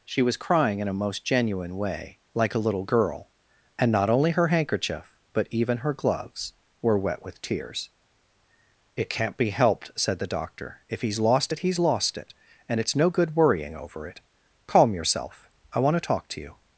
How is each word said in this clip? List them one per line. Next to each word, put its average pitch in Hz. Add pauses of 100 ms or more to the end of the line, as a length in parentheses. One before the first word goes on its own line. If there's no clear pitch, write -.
She -
was 123
crying 131
in 104
a 98
most 98
genuine 98
way, 82 (140)
like 113
a 120
little 104
girl, 98 (460)
and 120
not 101
only 139
her 170
handkerchief, 147 (140)
but 107
even 117
her 143
gloves, 107 (280)
were 110
wet 95
with -
tears. - (1040)
"It -
can't 110
be 110
helped!" 107
said 95
the 92
doctor. -
"If 113
he's 110
lost 120
it, 156
he's 180
lost 147
it, - (360)
and 113
it's -
no 165
good 165
worrying 90
over 78
it. - (460)
Calm 131
yourself; - (240)
I 123
want 143
to 170
talk 107
to -
you." 73 (180)